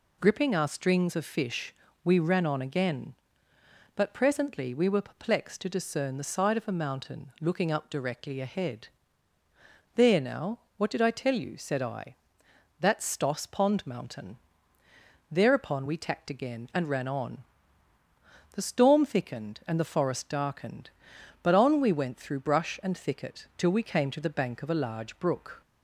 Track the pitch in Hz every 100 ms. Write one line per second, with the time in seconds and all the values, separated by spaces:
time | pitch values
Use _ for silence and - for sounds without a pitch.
0 | _ _ 190 - 294 180 147 - 180 185
1 | 180 165 147 - 123 - - _ _ _
2 | 170 180 160 185 165 139 131 180 185 135
3 | 123 - _ _ _ _ _ - _ -
4 | 202 - 269 285 285 - 127 123 190 202
5 | - _ - 190 - - 185 190 - 156
6 | 139 135 143 - 196 220 - 180 147 135
7 | - 131 139 - 160 180 170 151 - 147
8 | 127 120 - 135 127 - 175 110 - _
9 | _ _ _ _ _ _ - - _ -
10 | 240 180 127 120 170 240 _ _ 214 233
11 | 226 226 262 247 143 - - 139 123 110
12 | - - _ _ _ _ _ _ 180 226
13 | - - 143 147 - - 202 202 - 120
14 | 123 - 92 117 _ _ _ _ _ -
15 | - _ _ 160 220 269 - 139 135 160
16 | - 147 - 135 127 117 120 180 160 135
17 | 127 139 120 120 - _ _ _ _ _
18 | _ _ _ - _ - - - 254 294
19 | 294 190 - 117 107 104 - 165 160 165
20 | 135 127 - 143 143 - 117 156 - _
21 | - - - _ 175 185 262 302 254 151
22 | 127 123 - 139 151 151 165 - 190 175
23 | - 135 127 - - - 175 208 - 165
24 | 139 151 156 147 127 120 139 165 123 113
25 | 113 - 175 135 - - _ _